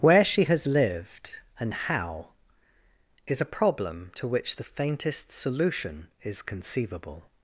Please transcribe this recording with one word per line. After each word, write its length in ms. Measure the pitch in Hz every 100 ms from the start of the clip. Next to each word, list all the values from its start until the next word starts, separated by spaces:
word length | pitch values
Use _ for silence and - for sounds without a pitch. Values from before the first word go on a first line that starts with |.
Where 220 | 156 185
she 220 | 196 -
has 200 | 170 160
lived 640 | 139 143 113 85 92 - - - _ -
and 160 | 113
how 540 | - - 156 85 80 - _ _ _ _ _ _ _ _ _ -
is 120 | 135
a 60 |
problem 680 | - - 214 156 92 85 90
to 140 | - 123
which 280 | 120 - -
the 80 |
faintest 680 | - - 147 147 160 139 -
solution 760 | - 139 131 175 - 90 76 82 _
is 180 | 104 101
conceivable. 880 | - 98 - 131 113 - - 78 - _